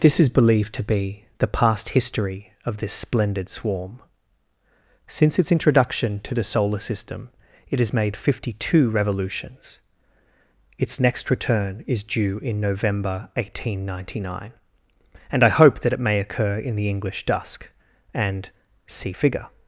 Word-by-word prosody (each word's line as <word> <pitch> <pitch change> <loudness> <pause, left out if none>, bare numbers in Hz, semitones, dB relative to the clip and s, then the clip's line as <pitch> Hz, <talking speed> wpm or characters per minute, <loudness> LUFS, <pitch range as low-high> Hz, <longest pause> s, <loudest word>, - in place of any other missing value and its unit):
This 155 -1 +7
is 155 -6 +7
believed 115 -4 +3
to - - -4
be 100 0 -3
the - - -1
past 115 -1 +2
history 105 -6 -1
of 120 -3 -4
this 105 -1 -3
splendid 100 -5 +1
swarm. 100 +2 -4 1.1
Since 155 -1 +3
its 180 -2 +3
introduction 125 -9 +3
to - - -6
the 120 -2 0
solar 105 +1 +1
system 105 -2 -3 0.4
it 140 - -1
has 120 -4 +1
made 105 -3 0
fifty 115 -2 -3
two 150 -8 +4
revolutions: 100 -3 -3 1.0
its - - +2
next 125 -1 +2
return 110 -5 -1
is 115 -6 -1
due 105 -2 -2
in 110 -3 -4
November, 100 -2 -2
eighteen 105 -2 -4
ninety 95 +2 -7
nine, 95 +5 -9 0.8
and - - +4
I - - +9
hope 155 -4 +7
that 120 - +1
it 125 -2 -2
may 105 -1 +3
occur 100 +1 -2
in 110 +1 -5
the 105 0 -2
English 100 -1 -4
dusk, - - -2 0.4
and 95 -3 -3 0.4
(see - - +2
Figure. - - -1
105 Hz, 150 wpm, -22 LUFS, 100-120 Hz, 1.1 s, I